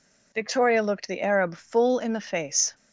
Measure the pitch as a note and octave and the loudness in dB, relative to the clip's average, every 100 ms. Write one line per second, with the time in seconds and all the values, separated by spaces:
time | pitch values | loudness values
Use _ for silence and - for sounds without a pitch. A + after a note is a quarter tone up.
0 | _ _ _ A3 G#3+ C4 A#3+ A3+ G#3 G3 | _ _ _ -10 -4 0 4 4 2 -4
1 | - F#3 G3 G3+ F3+ E3+ - A#3 B3 B3+ | -6 -4 0 2 0 -4 -2 2 2 2
2 | A#3 A3+ - F3 C#3+ - - - _ | -2 -6 -4 -6 -2 -2 -2 -4 _